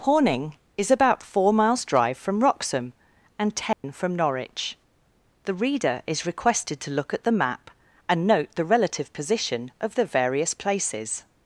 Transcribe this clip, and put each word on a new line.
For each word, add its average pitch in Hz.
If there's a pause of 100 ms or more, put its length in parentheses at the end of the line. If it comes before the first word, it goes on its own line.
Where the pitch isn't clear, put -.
Horning 160 (200)
is 202
about 254
four 202
miles' 220
drive 127
from 202
Wroxham, 127 (440)
and 208
ten -
from 180
Norwich. 139 (640)
The 196
reader 185
is -
requested -
to -
look 143
at 220
the 233
Map, 127 (400)
and 170
note 190
the 165
relative 185
position 143
of 220
the 240
various 131
places. 180 (200)